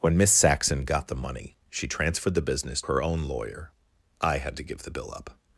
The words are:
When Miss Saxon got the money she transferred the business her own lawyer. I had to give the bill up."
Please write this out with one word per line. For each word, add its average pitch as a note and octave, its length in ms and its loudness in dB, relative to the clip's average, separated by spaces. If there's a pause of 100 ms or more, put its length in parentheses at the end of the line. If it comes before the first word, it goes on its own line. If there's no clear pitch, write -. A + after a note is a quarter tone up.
When E2 160 6
Miss G2+ 140 6
Saxon C#2+ 520 4
got C#2 260 -2
the C2 120 -6
money B1+ 360 -10 (120)
she - 180 -6
transferred E2+ 460 -2
the E2 80 2
business C2 460 -2
her C2+ 140 2
own E2 220 0
lawyer. B1+ 500 -8 (480)
I D2+ 160 2
had C2+ 180 -6
to - 80 -10
give - 200 -10
the - 60 -10
bill - 240 -8
up." - 240 -16 (200)